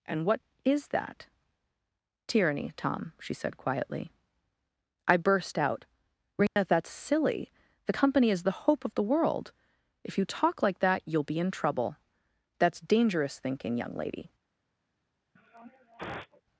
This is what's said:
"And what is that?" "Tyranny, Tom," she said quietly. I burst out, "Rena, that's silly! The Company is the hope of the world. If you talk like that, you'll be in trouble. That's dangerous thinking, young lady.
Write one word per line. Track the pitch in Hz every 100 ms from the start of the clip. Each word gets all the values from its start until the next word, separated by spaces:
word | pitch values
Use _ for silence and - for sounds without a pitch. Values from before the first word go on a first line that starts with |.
| -
"And | 160
what | 160 220 _ _
is | 262 285 -
that?" | - - - - _ _ _ _ _ _ _ _ _ -
"Tyranny, | 226 170 143 - -
Tom," | 147 - 165 _
she | -
said | - - -
quietly. | - 135 - 143 - _ _ _ _ _ _ _ _ _ -
I | 180
burst | 180 196 - -
out, | 139 120 - _ _ _ _ -
"Rena, | 202 202
that's | 185 165 -
silly! | - - 302 285 - - _ _ _ -
The |
Company | - 277 269 233
is | 185
the | 185 -
hope | - 302
of | -
the | - 208
world. | 302 302 - - _ _ _ _ _
If | - -
you |
talk | 190 - 320 -
like | 208 185
that, | 185 185
you'll | - 156
be | 143 156
in | 180
trouble. | - 156 143 113 143 _ _ _ _ _ _
That's | 175 -
dangerous | 160 220 233 170 143 -
thinking, | 131 135 - 120
young | -
lady. | - - - - _ _ _ _ _ _ _ _ _ _ _ _ 226 233 _ 254 233 - - - _ _